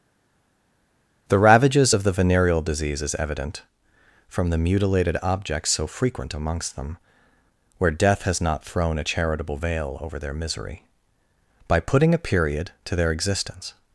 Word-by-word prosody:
The 100 - +4
ravages 130 +5 +7
of 110 -3 +3
the 100 - +2
venereal 90 -2 +3
disease 75 -2 -4
is 75 - -3
evident, - - -6 0.7
from 90 -2 -2
the 80 - -1
mutilated 90 -1 +1
objects 95 -4 -2
so 75 - +1
frequent 125 +6 -4
amongst 80 +2 -6
them, 75 +6 -10 0.8
where 90 -3 +2
death 100 +5 +2
has 90 -3 0
not 80 -4 -2
thrown 80 -3 -3
a - - -4
charitable 80 -2 -3
veil 80 -2 -5
over - - -9
their 70 -2 -8
misery, 80 +1 -7 0.8
by 85 - +3
putting 150 - +3
a - - 0
period 80 - -2
to - - -5
their 85 -2 +1
existence. 95 +2 -4
85 Hz, 145 wpm, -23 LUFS, 80-100 Hz, 0.8 s, ravages